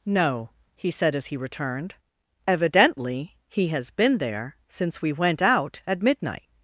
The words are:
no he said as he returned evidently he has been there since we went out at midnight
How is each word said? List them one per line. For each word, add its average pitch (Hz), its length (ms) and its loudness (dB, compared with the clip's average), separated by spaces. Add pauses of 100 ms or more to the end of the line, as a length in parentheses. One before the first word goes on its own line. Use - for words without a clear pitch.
no 151 440 0 (260)
he 185 140 -4
said 160 260 2
as 139 120 -4
he 147 80 -6
returned 135 600 -8 (520)
evidently 160 880 2 (120)
he 185 200 0
has 147 220 -4
been 247 280 2
there 120 380 -6 (120)
since - 340 -4
we 156 100 -2
went 165 300 0
out 185 440 0
at 185 160 -2
midnight 196 420 -2 (200)